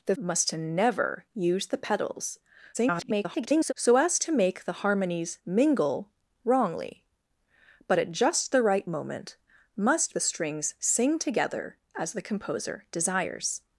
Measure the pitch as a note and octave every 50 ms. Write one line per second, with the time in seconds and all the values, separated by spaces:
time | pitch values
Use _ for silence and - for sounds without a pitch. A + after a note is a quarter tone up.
0 | _ - G3 F#3 F3 F3 E3 - - - - D#3+ D#3+ D#3+ E3 F3 G#3 B3 G#3 -
1 | - - - - _ _ _ A3 F3 F3 F3+ F#3+ - - - E3+ - - G#3+ -
2 | - - - - - - - _ _ _ _ - - - _ - A3+ B3+ E3+ E3+
3 | - - A3 G#3 G3+ E3+ - D#4+ A3+ - C#4+ D#4+ D#4+ - - - - A#3+ A#3+ C4
4 | D4+ F4 - - - E4+ D#4+ B3 F#3+ F#3 F#3 - - - F3 - - G3+ G3+ G3
5 | F#3+ F3+ F3 E3+ E3 E3+ - _ _ - F3+ A3 C#4 D#4 C#4+ G3 D3+ C#3+ B2+ D3+
6 | G3+ _ _ _ _ _ _ _ _ A#3+ B3+ C4 A#3 F3 D#3+ - B1+ - - _
7 | _ _ _ _ _ _ _ _ _ _ _ _ _ - _ _ - - F#3+ E3+
8 | - - E3 - A3+ D#4 - - - - - C4 A#3 G#3 G3 G3 - F3 E3+ D3
9 | C3+ C3+ C#3 B2 - - - _ _ _ _ _ _ _ _ - G3 A#3+ D#4 E4
10 | - - - E3+ - - - - E3+ D3+ D3+ D3+ D3 - - _ - - - -
11 | A#3 C#4 D#4+ D#4+ - D#4 A3+ D#3+ D3+ D#3 - G2+ - - - _ _ _ _ -
12 | D#3+ E3 - F#3+ - - G#3 G3+ - - - - - - D2+ - _ _ - E3+
13 | E3 F#3+ F#3 F#3+ E3+ - - - - - - - _ _ _